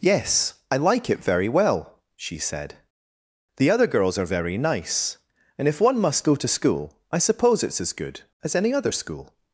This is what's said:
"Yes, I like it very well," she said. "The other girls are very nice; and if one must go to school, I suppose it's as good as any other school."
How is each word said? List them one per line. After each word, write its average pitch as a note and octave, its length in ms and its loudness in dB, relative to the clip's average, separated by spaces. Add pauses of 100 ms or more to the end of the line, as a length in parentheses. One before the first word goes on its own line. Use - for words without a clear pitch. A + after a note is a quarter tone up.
"Yes, - 540 0 (160)
I C3+ 60 2
like F#3 340 0
it - 120 -2
very F#2 240 0
well," C3 520 0 (160)
she - 240 -12
said. D2 340 -8 (840)
"The C3+ 120 4
other A#3 160 4
girls G2 320 2
are F#2+ 80 0
very F2 320 -2
nice; - 640 -4 (400)
and C#3 80 0
if D3 120 0
one A#3+ 200 4
must E3 240 0
go D3+ 120 6
to C3+ 200 -2
school, D#2 420 -2 (140)
I E3+ 80 -2
suppose A3+ 420 2
it's - 180 -4
as - 140 -6
good C#2 280 -10 (200)
as - 140 -6
any G#3+ 180 0
other C4+ 200 -2
school." - 420 -10 (200)